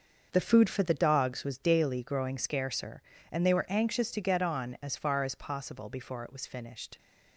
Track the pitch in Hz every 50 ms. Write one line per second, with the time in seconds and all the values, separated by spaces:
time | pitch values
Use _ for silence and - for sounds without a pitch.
0 | _ _ _ _ _ _ - 180 - - - 233 226 - - - 180 156 165 -
1 | 175 151 151 143 131 131 127 - - 139 127 - _ 170 165 165 160 139 127 123
2 | 123 - 143 135 131 131 135 131 - - - 135 131 135 - - - 110 - -
3 | _ - - - - - - 170 175 185 180 180 - - 196 214 226 226 - -
4 | 233 - - 214 180 190 185 175 180 175 156 135 120 127 123 - - 143 - -
5 | - 151 139 139 135 135 - _ - - 143 139 - - 135 120 107 107 127 131
6 | - - 131 120 120 - 131 131 - - - 127 117 117 - - - - - _
7 | _ _ _ _ _ _ _